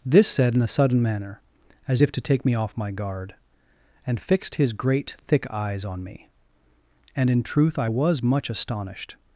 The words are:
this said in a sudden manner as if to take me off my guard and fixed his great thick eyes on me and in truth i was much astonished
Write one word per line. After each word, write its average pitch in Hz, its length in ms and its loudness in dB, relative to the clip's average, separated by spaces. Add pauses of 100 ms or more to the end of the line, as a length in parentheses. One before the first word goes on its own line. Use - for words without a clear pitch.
this 165 220 6
said 123 280 2
in 123 60 4
a 117 60 2
sudden 127 340 2
manner 104 380 -4 (480)
as 127 160 4
if 143 120 6
to 123 80 -6
take 135 240 0
me 123 100 2
off 110 220 -4
my 104 140 -4
guard 98 440 -8 (720)
and 120 120 -2
fixed - 360 -2
his 127 180 2
great 135 420 -2 (120)
thick - 240 2
eyes 104 340 -4
on 92 180 -8
me - 260 -16 (880)
and 131 140 2
in 120 140 2
truth 151 340 2
i 117 120 -2
was 131 360 0
much 127 280 0
astonished 104 680 -8 (180)